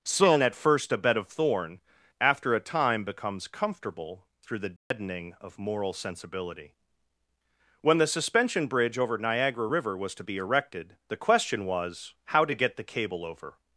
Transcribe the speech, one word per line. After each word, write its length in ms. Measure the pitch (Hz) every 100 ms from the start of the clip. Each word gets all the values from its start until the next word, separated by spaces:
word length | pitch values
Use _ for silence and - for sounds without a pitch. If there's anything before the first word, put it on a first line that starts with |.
Sin, 380 | - - 190 151
at 140 | 127
first 360 | - 156 143 -
a 60 | 113
bed 180 | 120
of 120 | 113 98
thorn, 520 | - 156 101 82 90 _ _ _ _
after 340 | 135 139 131
a 60 | 110
time 440 | - 165 131 110
becomes 440 | 101 98 107 98 -
comfortable 760 | - 208 185 104 85 80 92 _ _
through 180 | - 110
the 100 | 98
deadening 640 | 87 _ 107 98 90 85 87
of 200 | 98 -
moral 340 | 101 104 98
sensibility. 840 | 90 98 87 87 95 87 80 73 _ _ _ _ _ _ _ _ _ _ _
When 160 | 147 160
the 100 | 151
suspension 600 | 165 - 226 247 185 143
bridge 300 | 131 117 117
over 200 | 123 110
Niagara 500 | 113 113 135 120 110
River 300 | 165 113 95
was 180 | 98 -
to 80 |
be 140 | 98 95
erected, 600 | 95 135 - 113 92 _ _
the 80 | -
question 500 | - 226 - 113 95
was, 480 | 90 87 87 - _ -
how 180 | 156
to 100 | 156
get 220 | 101 123 -
the 80 |
cable 400 | - 123 107 87
over. 340 | 85 80 76 _ _